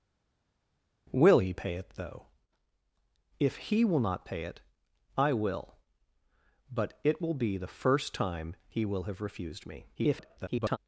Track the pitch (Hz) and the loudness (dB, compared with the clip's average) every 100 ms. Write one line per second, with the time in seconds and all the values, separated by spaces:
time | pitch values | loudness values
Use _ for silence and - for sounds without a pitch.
0 | _ _ _ _ _ _ _ _ _ _ | _ _ _ _ _ _ _ _ _ _
1 | - 127 170 160 92 92 101 87 - - | -4 6 8 8 4 -4 -6 -6 -10 -12
2 | 85 - - _ _ _ _ _ _ _ | -12 -12 -20 _ _ _ _ _ _ _
3 | _ _ _ _ 139 - - 214 233 160 | _ _ _ _ 0 0 -2 2 4 4
4 | 107 90 - 85 82 - _ _ _ _ | 2 -2 -4 -6 -6 -10 _ _ _ _
5 | _ - 147 120 104 90 - - _ _ | _ 0 2 2 0 -2 -10 -20 _ _
6 | _ _ _ _ _ _ _ 120 104 - | _ _ _ _ _ _ _ -4 -4 0
7 | 147 156 165 135 117 95 87 - 131 143 | 0 0 -2 -2 -2 -2 -6 -2 2 2
8 | - - 98 85 80 - _ 117 107 98 | 0 -4 -4 -4 -8 -12 _ -4 -2 -2
9 | 92 95 104 - 85 80 - 82 - - | -4 -6 -8 -6 -10 -10 -14 -16 -16 -2
10 | 156 - - - 92 - 104 - | 0 0 -8 -12 -6 -2 -2 -4